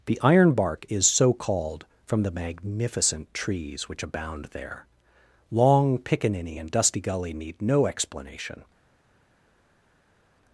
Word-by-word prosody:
The 110 - -2
Iron 175 0 +7
Bark 95 -9 -2
is 100 -3 +2
so 125 +6 +6
called 85 -9 -5 0.2
from 110 -2 -1
the 100 -2 -3
magnificent 85 0 -3
trees 75 -8 -6
which - - -9
abound 80 -2 -10
there. - - -12 0.6
Long, 135 +2 +4
Piccaninny, 100 - -3
and 80 -1 -12
Dusty 110 +1 +3
Gully 90 -3 -6
need 80 +3 -12
no 140 +6 +2
explanation. - - -8
100 Hz, 120 wpm, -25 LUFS, 80-120 Hz, 0.6 s, Iron